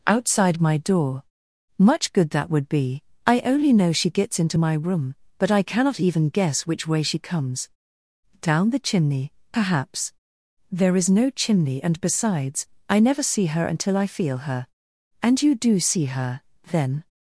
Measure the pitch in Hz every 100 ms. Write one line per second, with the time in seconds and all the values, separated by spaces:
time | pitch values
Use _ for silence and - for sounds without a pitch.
0 | - 220 - - 185 165 165 156 - 185
1 | 135 131 _ _ _ _ _ - 196 320
2 | - 202 156 151 170 151 139 151 131 135
3 | _ _ - 240 247 277 294 220 175 160
4 | 175 196 196 - 165 165 160 156 170 185
5 | 131 - - _ 196 208 190 202 277 226
6 | 180 160 156 208 180 131 - 160 160 156
7 | 147 160 - 170 135 127 - _ _ _
8 | _ _ _ _ - 156 208 262 - 196
9 | 147 135 139 _ _ 240 190 160 131 -
10 | - _ _ _ _ _ _ 175 185 185
11 | 180 190 262 - - 202 143 131 175 165
12 | 180 - 226 170 135 - - - - 202
13 | 233 277 262 - 175 160 165 160 - 196
14 | 196 - 160 131 147 127 127 _ _ _
15 | _ _ 233 262 294 240 240 196 - 196
16 | 139 131 127 127 _ _ - 170 131 143
17 | - _